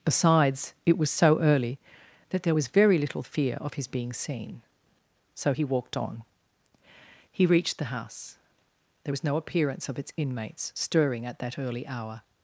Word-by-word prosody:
Besides, 150 Hz, -4 st, +4 dB
it 170 Hz, 0 st, +5 dB
was 155 Hz, -3 st, +1 dB
so 155 Hz, -2 st, +6 dB
early 140 Hz, -5 st, +3 dB, 0.5 s
that 185 Hz, -1 st, -2 dB
there 165 Hz, -3 st, +2 dB
was 150 Hz, -5 st, +1 dB
very 200 Hz, -, +6 dB
little 145 Hz, -2 st, -3 dB
fear 135 Hz, -5 st, -2 dB
of 145 Hz, -, -7 dB
his 135 Hz, -3 st, -5 dB
being 125 Hz, -1 st, -5 dB
seen; 115 Hz, -, -7 dB, 0.7 s
so 145 Hz, -, 0 dB
he 150 Hz, +3 st, 0 dB
walked 130 Hz, -3 st, -3 dB
on. 115 Hz, 0 st, -6 dB, 1.1 s
He 185 Hz, -, +4 dB
reached 175 Hz, 0 st, +3 dB
the 150 Hz, -, -4 dB
house. 125 Hz, -2 st, -9 dB, 0.7 s
There 140 Hz, -, -4 dB
was 140 Hz, -, -4 dB
no 150 Hz, -1 st, 0 dB
appearance 155 Hz, -4 st, -2 dB
of 135 Hz, -, -6 dB
its 140 Hz, -, -8 dB
inmates 125 Hz, -8 st, -5 dB
stirring 135 Hz, -8 st, +1 dB
at 120 Hz, -, -9 dB
that 125 Hz, +2 st, -7 dB
early 125 Hz, 0 st, -5 dB
hour. 115 Hz, -4 st, -9 dB
140 Hz, 170 wpm, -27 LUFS, 125-155 Hz, 1.1 s, so